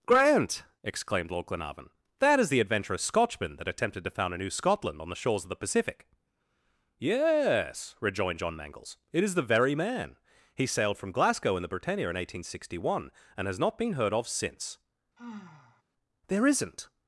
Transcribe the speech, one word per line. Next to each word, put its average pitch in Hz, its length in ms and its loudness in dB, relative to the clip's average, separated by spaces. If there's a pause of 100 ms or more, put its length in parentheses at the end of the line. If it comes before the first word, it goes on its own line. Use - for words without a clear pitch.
"Grant!" 254 560 6 (200)
exclaimed 92 460 -2
Lord 87 160 -4
Glenarvan. 73 460 -8 (280)
"That 285 200 6
is 208 100 2
the 131 100 4
adventurous 101 440 0
Scotchman 95 540 0
that 85 100 -8
attempted 98 360 -4
to 92 60 -4
found 90 240 -2
a 87 40 -6
new 98 120 -4
Scotland 85 500 0
on 82 100 -8
the 90 60 -6
shores 104 280 0
of 90 60 -16
the 95 60 -6
Pacific." - 520 -2 (880)
"Yes," 220 1000 0
rejoined 95 400 0
John 85 160 -2
Mangles, 73 420 -14 (140)
"it 170 120 2
is 196 120 -2
the 170 80 2
very 120 320 4
man. 156 420 -4 (380)
He 135 100 0
sailed 104 320 0
from 98 140 -8
Glasgow 135 440 2
in 90 60 -2
the 87 80 -6
BRITANNIA 147 400 -4
in 87 80 -4
eighteen 90 260 -6
sixty - 380 -10
one, 131 300 -4 (260)
and 95 100 -2
has 95 120 -4
not 190 180 0
been 233 160 -2
heard 110 200 0
of 117 140 -2
since." - 520 -6 (1500)
"There 208 180 4
isn't 262 440 0 (180)